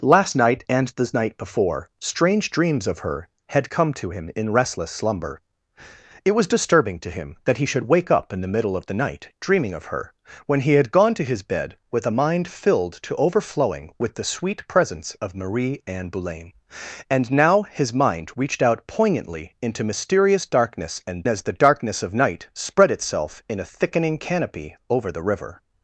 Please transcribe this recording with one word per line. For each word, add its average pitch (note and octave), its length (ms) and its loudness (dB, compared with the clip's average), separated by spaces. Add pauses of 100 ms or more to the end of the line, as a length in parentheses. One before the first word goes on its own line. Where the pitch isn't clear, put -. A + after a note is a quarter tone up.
Last F3+ 320 6
night A#2+ 340 4
and B2+ 180 2
the B2 260 -4
night A2 240 -2
before, F#2 520 -2 (100)
strange F#3+ 520 0
dreams D3+ 360 0
of F#2 120 -4
her D2+ 280 -6 (220)
had C#3 200 0
come D#3+ 260 0
to - 160 -8
him E2 220 -10
in A2 200 -2
restless A2+ 380 0
slumber. D#2+ 500 -4 (840)
It F#3+ 80 4
was G#3 160 2
disturbing G#2 540 2
to F2 100 -8
him D#2 320 -10
that B2+ 140 2
he C#3 80 0
should B2 240 -2
wake F3 200 2
up - 220 2
in F#2+ 80 -4
the F#2 80 -4
middle G2 300 0
of - 80 -6
the - 80 -8
night G2+ 480 -4
dreaming D#3+ 320 0
of D2+ 140 -12
her, - 260 -8 (320)
when C#3 160 2
he C#3+ 140 4
had C#3 180 4
gone G#3+ 220 6
to E3 100 -4
his A2+ 180 -4
bed D#2 340 -4 (140)
with A#2+ 160 -2
a A2 80 0
mind E3 320 0
filled F#2+ 460 0 (100)
to - 140 -8
overflowing B2+ 840 0
with A#2 160 -2
the A2 80 -6
sweet - 460 -6
presence F2+ 460 0
of F#2+ 200 -8
Marie A#2+ 500 -4
Anne F#2 260 -8
Boulain. F2 420 -8 (560)
And C3 200 2
now D#3+ 340 4
his C3+ 300 -4
mind G#2 440 0
reached C3+ 240 -4
out A#2 260 2
poignantly G2+ 760 -2
into A#2 220 -4
mysterious F#3+ 640 2
darkness A2+ 600 0
and F2 200 -8
as A2 140 0
the G#2 160 -6
darkness C#3 460 4
of F#2 100 -8
night A2+ 400 -2
spread - 380 4
itself - 580 -4
in G#2 100 -4
a F2+ 120 -8
thickening D#3 480 -2
canopy A#2 580 -6 (140)
over A2+ 200 0
the E2 120 -8
river. F#2 400 -4 (200)